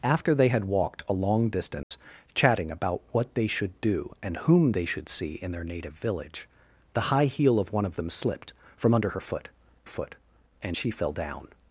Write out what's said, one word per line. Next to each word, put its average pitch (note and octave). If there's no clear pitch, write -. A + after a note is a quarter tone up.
After D3+
they C3
had A2+
walked F#2+
a G2+
long G#2
distance, E2+
chatting G2
about F2+
what A#2+
they A2+
should G2+
do G2+
and F2+
whom D#3+
they F#2
should D#2
see D#2
in F#2
their F2
native E2
village, D#2
the A#2
high C#3+
heel C3
of F#2+
one G#2
of F2
them E2
slipped -
from A#2
under G#2+
her -
foot -
foot, -
and F2+
she A2+
fell D2+
down. C#2+